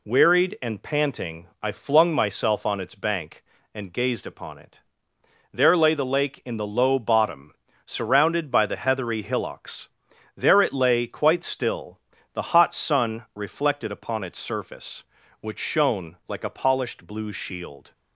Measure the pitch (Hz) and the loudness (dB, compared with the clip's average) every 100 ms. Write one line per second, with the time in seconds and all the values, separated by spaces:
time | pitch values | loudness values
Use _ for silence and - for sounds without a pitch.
0 | - 127 160 180 180 - 120 107 - 147 | 0 4 4 4 0 -2 -6 -6 -2 0
1 | 151 - 87 82 85 _ 107 104 - 147 | 0 -2 -8 -8 -16 _ -6 -6 4 6
2 | 175 151 104 - 113 107 110 101 90 101 | 6 2 0 0 0 2 0 -2 -4 -6
3 | 107 98 78 - _ _ _ 107 98 104 | -4 -4 -6 -18 _ _ _ -10 -8 -4
4 | 127 113 98 - 82 73 76 - _ _ | -2 -2 -8 -12 -12 -12 -20 -20 _ _
5 | _ _ _ _ _ - 147 175 156 147 | _ _ _ _ _ 2 4 6 4 2
6 | 131 135 143 - 127 113 104 107 131 135 | 0 0 -2 -6 -8 -4 -2 2 2 2
7 | 113 113 107 71 73 _ _ _ - - | 2 2 2 -4 -16 _ _ _ -10 -6
8 | 113 135 160 170 151 117 104 98 135 131 | 2 4 4 0 0 2 2 0 0 0
9 | 120 113 95 123 85 71 - - - _ | -2 -4 -2 -4 -4 -8 -12 -14 -14 _
10 | _ _ _ - 127 196 190 135 127 120 | _ _ _ -2 4 4 2 2 2 2
11 | 120 - 151 175 - - 113 90 71 - | 0 2 2 2 -4 -2 -2 -2 -8 -18
12 | _ _ _ - - 170 165 - - 143 | _ _ _ -8 2 4 4 0 0 2
13 | 113 113 - 104 101 - 143 143 110 104 | 2 -4 -10 -10 -10 -2 -2 0 -6 -6
14 | - 113 92 - - 110 - 64 - - | -4 -4 -4 -8 -6 -6 -6 -14 -12 -14
15 | _ _ _ _ 110 104 - 160 143 104 | _ _ _ _ -10 -6 -4 2 2 0
16 | 82 92 - 104 107 - 135 135 123 - | -6 -14 -10 -6 -6 -2 0 0 -2 -8
17 | 87 107 107 101 - 92 82 71 - _ | -10 -8 -6 -8 -8 -8 -10 -12 -20 _
18 | _ | _